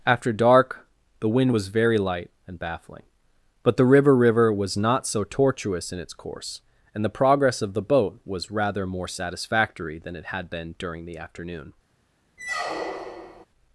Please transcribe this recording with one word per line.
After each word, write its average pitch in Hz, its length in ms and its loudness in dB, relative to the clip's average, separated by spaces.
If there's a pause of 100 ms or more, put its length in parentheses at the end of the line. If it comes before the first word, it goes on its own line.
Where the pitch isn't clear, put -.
After 123 280 2
dark, 120 540 4 (320)
the 110 100 -2
wind 127 240 2
was 104 160 0
very 113 300 2
light 90 320 -2 (180)
and 92 100 -14
baffling, 82 460 -10 (600)
but 120 120 2
the 131 100 4
river 139 300 8
river 117 380 4
was 98 240 -2
not 113 280 0
so 104 200 -4
tortuous 110 640 -2
in 90 80 -8
its 78 140 -12
course, - 480 -14 (340)
and 107 80 -2
the 107 60 0
progress 135 520 2
of 101 120 -6
the 107 80 -2
boat 107 440 0
was 90 240 -8
rather 104 380 -4
more 92 220 -6
satisfactory 90 920 -4
than 87 160 -12
it 80 120 -14
had 92 220 -10
been 85 280 -10
during 85 280 -10
the 85 120 -14
afternoon. 82 560 -12 (2000)